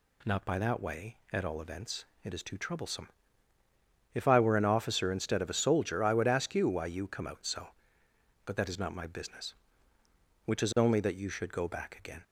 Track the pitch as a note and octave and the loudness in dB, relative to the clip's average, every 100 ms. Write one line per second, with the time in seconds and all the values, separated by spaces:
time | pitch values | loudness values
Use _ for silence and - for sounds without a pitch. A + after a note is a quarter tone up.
0 | _ _ A2+ G2 - F#2+ A2+ B2 F2 D#2 | _ _ -2 -2 0 0 0 0 -4 -6
1 | G#2 - - G2+ F#2 D#2 D#2+ D#2+ A2+ - | -10 -14 -6 -4 -2 -6 -8 -10 -8 -10
2 | - _ G#2+ F2+ - G2 - E3+ G2+ - | -10 _ -8 -8 -8 -8 -6 -6 -6 -8
3 | F2 _ _ _ _ _ _ _ _ _ | -10 _ _ _ _ _ _ _ _ _
4 | _ A#2+ C#3 B2 A2+ G#2+ G#2 A2 - - | _ -2 6 6 8 4 4 2 2 0
5 | F#2 F#2+ - G2+ F2+ F2+ C3+ D#3+ - E2+ | 0 -2 -2 -2 0 0 2 2 2 0
6 | G#2+ A2+ A2+ C3 - G3 E3 F2+ E2+ F2 | 2 4 4 2 0 0 2 0 -2 -4
7 | G2 - D2+ D2 - - - _ _ _ | -6 -6 -8 -8 -8 -8 -10 _ _ _
8 | _ _ _ _ - G#2 G2+ F2+ E2+ F2 | _ _ _ _ -4 -2 -2 -2 -4 -4
9 | E2 E2+ - - - - _ _ _ _ | -8 -8 -10 -10 -12 -14 _ _ _ _
10 | _ _ _ _ - A2 G#2+ A#2+ A#2 A2 | _ _ _ _ -4 0 2 6 6 6
11 | G2+ F2+ G2 - F#2+ - F2 E2 - - | 2 -2 -6 -4 -6 -4 -4 -4 -10 -12
12 | - D#2+ - | -14 -14 -16